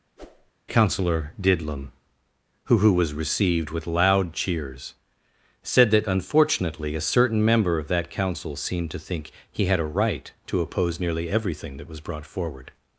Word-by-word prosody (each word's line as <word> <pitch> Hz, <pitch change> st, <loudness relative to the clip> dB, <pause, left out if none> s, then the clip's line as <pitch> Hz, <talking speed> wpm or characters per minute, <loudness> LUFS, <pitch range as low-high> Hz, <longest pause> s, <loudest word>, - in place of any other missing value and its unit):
Councillor 90 Hz, -8 st, +1 dB
Didlum, 75 Hz, -7 st, 0 dB, 0.8 s
who 120 Hz, -, +5 dB
who 105 Hz, -1 st, +5 dB
was 85 Hz, -4 st, +1 dB
received 80 Hz, +1 st, 0 dB
with 85 Hz, -1 st, -5 dB
loud 90 Hz, 0 st, +3 dB
cheers, 75 Hz, -8 st, -4 dB, 0.7 s
said 125 Hz, -3 st, +5 dB
that 110 Hz, 0 st, +4 dB
unfortunately 90 Hz, -, +1 dB
a 80 Hz, -, -3 dB
certain 115 Hz, +1 st, +3 dB
member 110 Hz, -8 st, +3 dB
of 75 Hz, -, -8 dB
that 85 Hz, -1 st, -1 dB
Council 90 Hz, -6 st, -3 dB
seemed 85 Hz, +2 st, -3 dB
to -, -, -6 dB
think 80 Hz, -1 st, -7 dB, 0.2 s
he 100 Hz, -, -1 dB
had 95 Hz, -2 st, +2 dB
a 75 Hz, +1 st, -4 dB
right 105 Hz, -4 st, -1 dB
to -, -, -1 dB
oppose 85 Hz, -1 st, -2 dB
nearly 85 Hz, -1 st, -2 dB
everything 85 Hz, -9 st, -3 dB
that -, -, -12 dB
was 80 Hz, -1 st, -10 dB
brought 75 Hz, -1 st, -8 dB
forward. 75 Hz, -5 st, -7 dB
85 Hz, 155 wpm, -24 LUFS, 80-95 Hz, 0.8 s, who